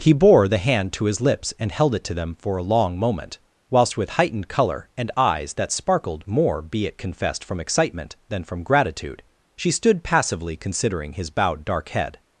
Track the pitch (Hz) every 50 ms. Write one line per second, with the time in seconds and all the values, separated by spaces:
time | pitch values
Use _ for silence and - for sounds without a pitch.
0 | - 156 151 139 180 208 196 127 98 95 110 98 90 139 131 104 95 95 - -
1 | 110 104 104 92 120 139 117 - - - - - 113 107 - - 151 151 113 90
2 | - - 87 85 82 82 82 _ - 107 95 92 87 95 107 117 107 90 87 90
3 | 107 120 107 78 - - - _ _ _ _ _ _ _ 127 123 120 - - -
4 | 98 - - - 175 - - 107 95 _ - - 131 95 73 64 - _ _ -
5 | 120 110 - - 131 110 80 78 71 69 - - 98 - - - - - 185 170
6 | - 92 80 76 - 98 101 139 165 123 80 76 78 80 - 110 104 87 - -
7 | - 95 82 - 98 82 71 - - - 98 87 80 - - - 165 147 - 85
8 | 73 - - _ _ _ 107 95 80 - - 87 85 - 135 143 135 87 76 -
9 | - 71 - - - _ _ _ _ _ _ - - 180 156 - - 233 220 170
10 | - - 170 156 - - 107 82 82 85 80 - - 98 92 - - 113 95 80
11 | 73 73 69 101 90 78 - 113 101 90 78 73 76 - 92 82 - - - 113
12 | 78 - - - _ _ _ _